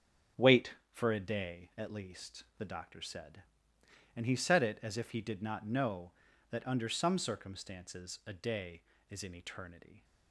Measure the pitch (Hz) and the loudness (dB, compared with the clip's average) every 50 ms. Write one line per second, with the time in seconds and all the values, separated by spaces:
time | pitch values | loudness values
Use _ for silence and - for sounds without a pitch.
0 | _ _ _ _ _ _ _ - 117 131 127 120 - - - - _ _ _ - | _ _ _ _ _ _ _ 8 10 12 12 12 8 0 -14 -16 _ _ _ 0
1 | 120 113 107 104 92 90 107 101 95 87 85 87 90 - _ - 110 90 107 107 | 0 2 2 0 0 -2 -2 -2 -2 -4 -8 -12 -16 -16 _ -10 -8 -8 -8 -10
2 | 98 92 87 - - - - - - _ _ - 107 87 92 82 82 - - 87 | -10 -10 -12 -14 -14 -14 -16 -18 -20 _ _ -10 -8 -8 -6 -8 -10 -12 -14 -14
3 | - - - 92 78 76 78 95 - _ _ _ _ _ _ _ _ - - - | -12 -10 -10 -10 -12 -12 -18 -20 -20 _ _ _ _ _ _ _ _ -20 -20 -20
4 | - _ _ 117 113 123 127 120 - - 180 175 127 107 107 - - 110 98 117 | -20 _ _ -4 0 2 2 2 4 6 6 6 6 4 0 -4 -6 -4 -4 -4
5 | 113 - - 117 101 117 107 90 107 110 107 98 107 107 117 135 139 117 98 87 | -4 -2 -4 -6 -4 -4 -4 -4 -2 -4 -4 -4 -4 -2 0 2 2 0 0 -4
6 | 87 92 _ _ - - - _ _ _ - 117 - 127 127 123 113 113 - - | -8 -14 _ _ -20 -20 -20 _ _ _ -6 -4 -2 0 0 0 0 0 -2 0
7 | - 175 190 180 - - 104 92 - 101 95 - - - 95 90 87 - - 92 | 2 2 2 2 0 -2 -4 -4 -6 -12 -12 -12 -12 -12 -12 -12 -12 -12 -12 -12
8 | 90 90 - - _ 110 101 87 - 117 113 104 92 87 85 82 _ _ _ _ | -10 -10 -12 -12 _ -12 -12 -4 -2 -2 -2 -2 -4 -8 -12 -16 _ _ _ _
9 | _ _ 104 95 101 92 87 85 - - - - 92 85 85 85 - - - 104 | _ _ -10 -8 -8 -8 -10 -10 -12 -12 -10 -10 -12 -12 -14 -18 -20 -20 -20 -20
10 | _ _ _ _ _ _ | _ _ _ _ _ _